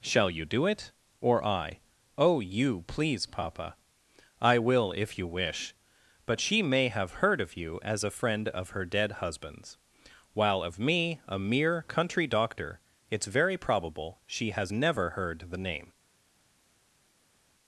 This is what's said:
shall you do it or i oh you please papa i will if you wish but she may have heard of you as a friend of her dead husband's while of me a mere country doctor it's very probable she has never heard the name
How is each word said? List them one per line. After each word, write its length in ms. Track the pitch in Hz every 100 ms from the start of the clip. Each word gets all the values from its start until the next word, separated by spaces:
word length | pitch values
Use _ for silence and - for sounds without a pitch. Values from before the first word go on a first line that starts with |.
shall 280 | - 127 98
you 140 | 80
do 200 | 78 110
it 280 | 180 214 - _ _ _
or 260 | 123 120
i 340 | 107 95 76 - _ _ _ -
oh 220 | 160 160
you 440 | 92 101 135 95 85
please 400 | - 156 117 -
papa 480 | - 82 - 82 - _ _ _ - - _
i 160 | 117 120
will 360 | 117 127 101
if 220 | 87 107 -
you 80 | 87
wish 480 | 87 87 - - - _ _ _ _
but 140 | - 117
she 240 | - 220
may 240 | 165 131 127
have 340 | 107 92 -
heard 180 | 196 175
of 160 | 90
you 240 | - 82 82
as 200 | - 107
a 140 | 101 -
friend 300 | 120 107 107
of 240 | - 92
her 120 | 98
dead 380 | 87 101 104 -
husband's 560 | 90 82 76 - - - _ _ - - _
while 300 | 107 104 95
of 160 | 85 82
me 420 | 127 175 170 160 -
a 100 | 95
mere 460 | 98 127 160 170
country 420 | - - 175 -
doctor 540 | 151 110 113 - 76 - _ _ _
it's 160 | 107 104
very 300 | 110 180 190
probable 640 | - 107 85 80 78 -
she 240 | - - 113
has 240 | 101 92
never 400 | 107 156 135 87 -
heard 320 | 87 80 85
the 80 | 90
name 340 | 92 76 76 _ _ _ _ _ _ _ _ _ _ _ _ _ _ _ _ _